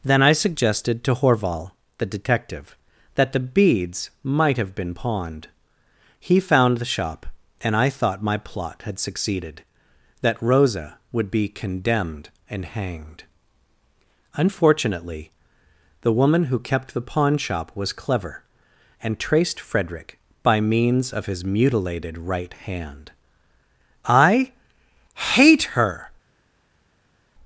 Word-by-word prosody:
Then 135 Hz, 0 st, +5 dB
I 145 Hz, -, +9 dB
suggested 120 Hz, -, 0 dB
to 130 Hz, +1 st, +2 dB
Horval, 100 Hz, -, 0 dB, 0.3 s
the -, -, -1 dB
detective, -, -, -4 dB, 0.4 s
that 135 Hz, -1 st, +2 dB
the 135 Hz, -, +1 dB
beads 125 Hz, -, +1 dB
might 145 Hz, 0 st, +2 dB
have 100 Hz, -5 st, -3 dB
been 90 Hz, -3 st, -7 dB
pawned. 85 Hz, -5 st, -6 dB, 0.7 s
He 180 Hz, +1 st, +3 dB
found 130 Hz, -9 st, +4 dB
the 120 Hz, -, -6 dB
shop, 80 Hz, -, -4 dB, 0.3 s
and 110 Hz, -1 st, -1 dB
I 125 Hz, +5 st, +3 dB
thought 115 Hz, -7 st, -3 dB
my 105 Hz, 0 st, -1 dB
plot 105 Hz, -, -10 dB
had 100 Hz, -2 st, -8 dB
succeeded; 95 Hz, -6 st, -5 dB, 0.6 s
that 115 Hz, 0 st, 0 dB
Rosa 115 Hz, -, +2 dB
would 110 Hz, -4 st, -2 dB
be 105 Hz, -1 st, -1 dB
condemned 95 Hz, -6 st, -4 dB, 0.2 s
and 95 Hz, -3 st, -7 dB
hanged. 85 Hz, -5 st, -10 dB, 1.1 s
Unfortunately, 125 Hz, -, +1 dB, 0.7 s
the 115 Hz, -1 st, +2 dB
woman 150 Hz, +8 st, +4 dB
who 125 Hz, -3 st, -2 dB
kept 130 Hz, +1 st, -3 dB
the 120 Hz, -, -3 dB
pawn 145 Hz, +4 st, +1 dB
shop 85 Hz, -, -4 dB
was 100 Hz, -1 st, -4 dB
clever, -, -, -4 dB, 0.6 s
and 110 Hz, -1 st, -4 dB
traced 160 Hz, +3 st, +1 dB
Frederick 85 Hz, -4 st, -5 dB, 0.2 s
by 110 Hz, -3 st, +4 dB
means 120 Hz, +4 st, +1 dB
of -, -, -6 dB
his 95 Hz, -3 st, -6 dB
mutilated 95 Hz, -6 st, -1 dB
right 90 Hz, +1 st, -6 dB
hand. 75 Hz, -7 st, -11 dB, 0.9 s
I 195 Hz, -, +6 dB, 0.6 s
hate 305 Hz, +3 st, +7 dB
her! -, -, -1 dB
115 Hz, 120 wpm, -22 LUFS, 90-135 Hz, 1.1 s, I